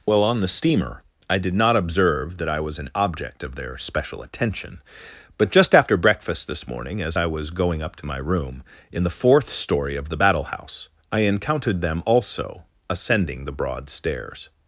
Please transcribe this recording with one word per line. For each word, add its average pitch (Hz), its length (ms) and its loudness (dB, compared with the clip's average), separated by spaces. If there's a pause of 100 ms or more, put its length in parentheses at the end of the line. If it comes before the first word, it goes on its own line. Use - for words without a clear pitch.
While 104 200 4
on 113 180 2
the 92 60 0
steamer, 90 560 0 (260)
I 95 80 2
did 92 160 -2
not 113 240 4
observe 85 640 0
that 80 100 -4
I 76 100 -2
was 78 200 -6
an 69 160 -10
object 87 480 -4
of 67 120 -10
their 64 220 -10
special - 460 -6
attention; - 580 -6 (560)
but 104 140 4
just 185 240 8
after 127 200 6
breakfast 92 520 0
this - 200 -6
morning, 65 360 -8
as 82 160 -2
I 85 100 0
was 78 240 -4
going 87 320 -2
up 76 140 -8
to 73 100 -12
my 69 120 -6
room, 67 440 -4 (300)
in 90 100 -2
the 87 160 -2
fourth 139 300 6
story 69 480 0
of 71 120 -8
the 82 80 -6
Battle 82 380 2
House, - 340 -14 (220)
I 110 120 0
encountered 101 580 0
them 85 260 -2
also - 560 0 (260)
ascending 80 560 0
the 71 80 -8
broad 69 360 -6
stairs. 60 600 -6 (160)